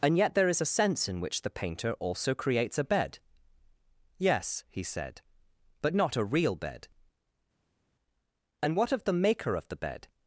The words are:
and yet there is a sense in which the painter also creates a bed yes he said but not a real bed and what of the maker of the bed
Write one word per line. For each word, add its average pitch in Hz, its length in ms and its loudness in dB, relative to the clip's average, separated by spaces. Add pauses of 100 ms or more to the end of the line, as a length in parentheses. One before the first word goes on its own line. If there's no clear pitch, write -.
and 156 140 6
yet 196 160 2
there 185 160 4
is 175 120 2
a 160 40 0
sense - 420 2
in 90 140 -2
which - 200 -4
the - 80 -4
painter 98 440 -4
also 90 400 -2
creates 123 440 0
a - 60 0
bed 135 360 0 (960)
yes 170 520 0
he 92 140 -6
said - 380 -6 (600)
but 156 120 0
not 180 240 0
a 113 60 0
real 120 320 0
bed 71 320 -10 (1700)
and 156 140 0
what 226 160 2
of 247 120 -2
the 185 100 0
maker 180 420 0
of 80 120 -6
the 90 80 -8
bed 71 320 -10 (200)